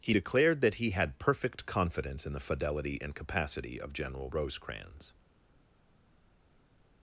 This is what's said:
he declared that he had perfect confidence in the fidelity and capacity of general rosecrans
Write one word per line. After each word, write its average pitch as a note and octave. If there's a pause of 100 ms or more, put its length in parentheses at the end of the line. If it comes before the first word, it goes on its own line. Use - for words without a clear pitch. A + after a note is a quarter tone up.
he A2+
declared C3+
that A2
he A#2
had F2
perfect -
confidence D#2+
in C#2+
the C#2
fidelity D2
and C#2+
capacity C#2+
of C#2+
general C2+
rosecrans B1 (1900)